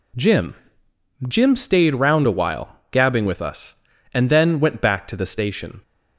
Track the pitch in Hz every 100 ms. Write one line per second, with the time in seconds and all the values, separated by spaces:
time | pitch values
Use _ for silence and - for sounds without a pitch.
0 | _ 117 170 185 85 - _ _ _ _
1 | _ _ 127 220 262 262 - 185 165 127
2 | 139 156 127 90 85 67 - - _ 127
3 | 131 123 101 - 80 - - _ _ _
4 | _ 123 123 156 165 160 151 113 107 98
5 | - 95 95 - 104 - - - _ _
6 | _